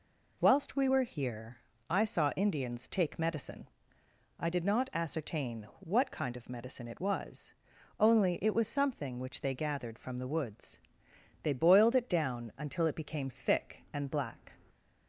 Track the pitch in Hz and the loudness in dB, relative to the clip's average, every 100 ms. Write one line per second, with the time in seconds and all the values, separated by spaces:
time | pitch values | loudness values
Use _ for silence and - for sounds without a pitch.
0 | _ _ _ _ 180 277 - - 269 262 | _ _ _ _ 4 4 2 0 2 2
1 | 247 - 131 107 113 123 _ _ _ 175 | 0 -2 -2 -4 -10 -16 _ _ _ 0
2 | 214 - 147 - 202 156 127 120 - - | 2 2 0 2 0 0 -2 -4 -2 0
3 | 156 - 165 151 - - - _ _ _ | 0 0 -2 -2 -6 -6 -14 _ _ _
4 | _ _ _ - 165 175 170 220 254 165 | _ _ _ -6 -2 0 0 0 0 -2
5 | 165 165 - 160 127 113 104 - 160 208 | -2 -2 -2 -4 -2 -4 -10 -14 0 0
6 | 277 - 135 123 - 123 123 - 120 - | 0 -2 -4 -4 -8 -8 -6 -6 -6 -4
7 | 196 165 - - - _ _ - - - | -2 -2 -4 -10 -12 _ _ -20 -20 2
8 | 220 226 190 175 214 - 220 - 277 - | 4 6 4 2 0 2 0 0 0 -2
9 | 135 123 127 - 135 131 151 143 117 113 | -6 -4 -6 -2 -2 -2 -2 -2 -6 -8
10 | - 123 127 160 123 104 - - _ _ | -6 -4 -2 -2 -2 -6 -12 -12 _ _
11 | _ - - _ 156 131 170 190 226 247 | _ -20 -20 _ -2 2 6 8 8 2
12 | 233 170 143 120 120 - 147 - 160 151 | 2 0 0 -4 -8 -6 -6 0 0 0
13 | 151 151 135 - - 170 - - - 143 | -6 -4 -4 -4 0 0 0 -20 -8 -6
14 | 139 151 117 - - - - _ _ _ | -2 -2 -2 -8 -20 -20 -20 _ _ _